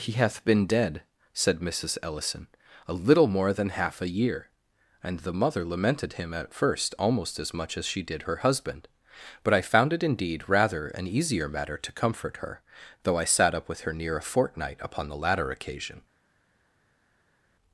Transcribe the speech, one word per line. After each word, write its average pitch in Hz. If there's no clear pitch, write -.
"He 113
hath 113
been 107
dead," 92
said 85
Missus 85
Ellison, 78
"a 85
little 117
more 98
than 101
half 90
a 90
year; 104
and 90
the 87
mother 101
lamented 92
him 85
at 82
first -
almost 104
as -
much 82
as 85
she -
did 80
her 82
husband, 127
but 104
I 101
found 123
it 170
indeed 95
rather 95
an -
easier 92
matter 73
to -
comfort -
her, -
though 87
I 82
sat 87
up 80
with -
her 80
near 80
a 76
fortnight 80
upon -
the 71
latter 82
occasion." -